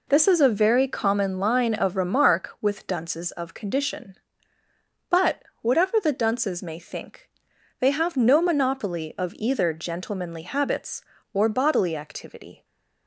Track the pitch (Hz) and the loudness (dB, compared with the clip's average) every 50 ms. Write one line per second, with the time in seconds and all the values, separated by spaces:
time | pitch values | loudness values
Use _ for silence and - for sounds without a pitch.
0 | _ _ 277 320 - 392 359 320 294 254 214 202 214 214 240 254 269 269 - - | _ _ 2 4 4 4 4 4 4 2 4 4 2 4 4 2 2 0 -2 -2
1 | - 202 202 202 196 190 190 185 190 214 240 254 247 233 220 - - 185 180 196 | 0 0 2 2 0 -2 -2 -2 0 0 0 2 0 0 0 0 0 0 0 -2
2 | 180 175 202 269 285 202 165 165 - - - _ - 208 202 - - - 185 160 | -2 0 0 2 4 4 2 2 -2 -12 -12 _ -2 -2 -2 -2 -6 -4 -4 -4
3 | 170 170 - 165 175 - - - 170 170 - - - 196 208 277 277 - - - | -4 -8 -8 -6 -8 -8 -6 -6 -8 -8 -8 -8 -6 -2 -2 -2 -2 -2 -6 -8
4 | - 202 185 _ _ _ _ _ _ _ _ _ _ _ _ _ _ _ _ _ | -12 -16 -20 _ _ _ _ _ _ _ _ _ _ _ _ _ _ _ _ _
5 | _ _ 349 370 370 202 - - _ - _ _ - 226 262 320 370 381 - 440 | _ _ 2 2 2 2 0 -2 _ -20 _ _ -2 0 2 2 2 2 0 0
6 | - - - - 226 220 226 254 - 196 180 175 - 170 160 170 - - - 170 | 0 0 0 2 0 0 0 -2 -4 -6 -6 -6 -8 -8 -10 -10 -10 -10 -10 -10
7 | - - - - _ _ _ _ _ _ _ _ _ _ _ _ - 269 277 294 | -10 -10 -18 -20 _ _ _ _ _ _ _ _ _ _ _ _ 0 0 2 2
8 | 330 349 339 269 233 226 269 320 339 349 311 285 269 262 269 262 - 190 175 170 | -2 0 2 4 4 6 6 6 4 2 2 2 2 0 0 -2 -4 -4 -2 -4
9 | 160 156 - - 180 175 - - 208 240 269 233 180 170 160 160 - 175 165 180 | -4 -6 -4 -4 -4 -4 -4 -4 -2 0 2 2 2 0 0 -2 -6 -6 -6 -6
10 | 180 - 208 190 180 170 165 165 165 - - 277 285 226 156 - - - - - | -4 -6 -4 -4 -4 -6 -8 -10 -10 -6 -2 -2 0 0 -2 -4 -4 -10 -12 -12
11 | _ _ _ _ _ _ _ 196 214 226 214 247 269 302 294 240 190 175 160 147 | _ _ _ _ _ _ _ 0 0 2 2 2 0 2 2 2 0 0 -2 -4
12 | 151 _ - - - - - - - 85 - _ _ _ _ _ _ _ _ _ | -8 _ -12 -14 -14 -12 -14 -14 -16 -16 -18 _ _ _ _ _ _ _ _ _
13 | _ | _